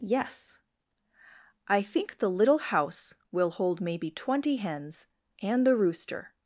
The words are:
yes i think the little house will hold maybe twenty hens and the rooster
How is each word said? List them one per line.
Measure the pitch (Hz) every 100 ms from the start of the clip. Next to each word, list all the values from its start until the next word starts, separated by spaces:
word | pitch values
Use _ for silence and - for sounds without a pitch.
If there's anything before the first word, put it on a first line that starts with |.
yes | 208 254 - - - - _ _ _ _ _ _ - - - _ -
i | 202
think | 202 330 415 -
the | 208
little | 185 240 302
house | - 175 147 - - - _
will | 180 175
hold | - 180 170
maybe | 175 170 160
twenty | - - 269 294
hens | 269 196 147 147 165 - _ _ _
and | 196 247
the | 254
rooster | 240 185 165 - - - _